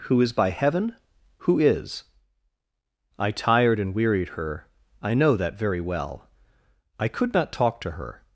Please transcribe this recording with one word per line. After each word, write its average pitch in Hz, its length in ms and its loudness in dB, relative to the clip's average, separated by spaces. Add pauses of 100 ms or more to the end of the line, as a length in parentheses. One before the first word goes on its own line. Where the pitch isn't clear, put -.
Who 127 140 4
is 120 140 2
by 95 160 2
heaven, 165 460 -2 (440)
who - 200 2
is? - 460 0 (1120)
I 104 120 0
tired 117 480 2
and 95 140 -4
wearied 104 360 0
her, 78 380 -8 (340)
I 104 120 -2
know 135 240 4
that 90 200 -2
very 101 240 -2
well. 82 460 -6 (720)
I 113 80 0
could 240 260 -2
not 165 180 0
talk 117 300 0
to 87 100 -6
her. 73 320 -12 (120)